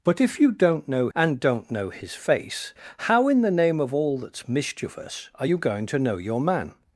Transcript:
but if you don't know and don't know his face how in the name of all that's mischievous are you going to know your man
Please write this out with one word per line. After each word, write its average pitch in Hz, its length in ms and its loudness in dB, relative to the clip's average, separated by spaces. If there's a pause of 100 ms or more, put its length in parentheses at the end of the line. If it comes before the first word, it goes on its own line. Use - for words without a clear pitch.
but 175 160 2
if - 200 2
you 285 120 6
don't 175 360 2
know 127 280 2
and 156 260 2
don't 123 300 0
know 101 200 -2
his - 240 -14
face - 580 -2 (260)
how 240 300 2
in 269 120 4
the 214 100 2
name 170 300 2
of 127 120 -2
all 143 260 -2
that's - 300 -12
mischievous - 880 -6
are 131 120 -4
you 170 140 0
going 110 300 -2
to 143 120 -2
know 113 180 0
your 110 240 -4
man 147 320 -2 (220)